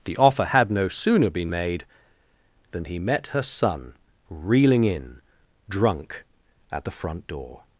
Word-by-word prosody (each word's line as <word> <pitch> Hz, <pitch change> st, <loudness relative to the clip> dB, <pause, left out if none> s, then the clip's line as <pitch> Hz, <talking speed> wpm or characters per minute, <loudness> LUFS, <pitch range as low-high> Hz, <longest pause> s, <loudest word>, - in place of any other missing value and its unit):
The -, -, -7 dB
offer 135 Hz, 0 st, +5 dB
had 135 Hz, -5 st, +4 dB
no 100 Hz, -2 st, 0 dB
sooner 220 Hz, -, +2 dB
been 85 Hz, -1 st, -5 dB
made 85 Hz, -1 st, -4 dB, 0.9 s
than 85 Hz, -2 st, -8 dB
he 90 Hz, +1 st, -8 dB
met 90 Hz, -, -2 dB
her 140 Hz, 0 st, -2 dB
son 85 Hz, -, -1 dB, 0.4 s
reeling 120 Hz, -, +3 dB
in, 70 Hz, -, -3 dB, 0.5 s
drunk, 95 Hz, -6 st, -2 dB, 0.5 s
at -, -, -8 dB
the -, -, -6 dB
front 80 Hz, +3 st, -10 dB
door. 60 Hz, 0 st, -13 dB
90 Hz, 145 wpm, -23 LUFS, 85-120 Hz, 0.9 s, offer